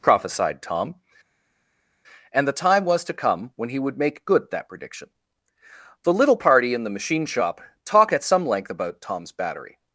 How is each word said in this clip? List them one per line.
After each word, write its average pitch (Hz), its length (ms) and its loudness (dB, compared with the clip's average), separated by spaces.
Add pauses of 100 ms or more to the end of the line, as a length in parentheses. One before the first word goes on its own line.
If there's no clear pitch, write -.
prophesied 92 600 2
Tom, 95 340 -6 (1400)
and 139 160 2
the 139 40 0
time 190 320 2
was 175 200 0
to 170 100 -8
come 107 420 -2
when 117 120 -6
he 131 100 -6
would 135 200 -4
make 147 260 -4
good - 260 2
that - 180 -8
prediction. - 420 -18 (920)
The 175 100 2
little 247 220 4
party 123 380 4
in 117 100 -4
the 107 60 -6
machine 131 360 -4
shop 90 340 -4 (240)
talk 208 280 4
at 147 120 -2
some 185 220 0
length 98 260 -2
about 87 300 -8
Tom's 87 320 -10
battery. 76 460 -10 (160)